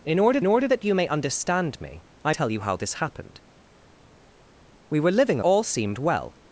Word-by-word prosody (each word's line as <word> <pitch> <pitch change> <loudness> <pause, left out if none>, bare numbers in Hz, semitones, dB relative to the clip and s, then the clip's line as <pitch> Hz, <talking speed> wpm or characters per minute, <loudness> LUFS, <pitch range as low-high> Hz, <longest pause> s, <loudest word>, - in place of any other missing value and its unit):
"In 160 +3 0
order 235 +8 +4
order 230 +8 +3
that 260 -5 0
you 205 -1 +2
may 180 -2 +1
understand 150 - -2
me, 85 - -15 0.2
I 155 +1 +2
tell 120 - -1
you 110 -1 -4
how 95 -3 -3
this - - -4
happened. - - -8 1.5
We 150 - 0
were 175 +4 +3
living 270 +8 +3
all 195 +5 +4
seemed 105 - -2
well. - - -2
175 Hz, 185 wpm, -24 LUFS, 135-205 Hz, 1.5 s, order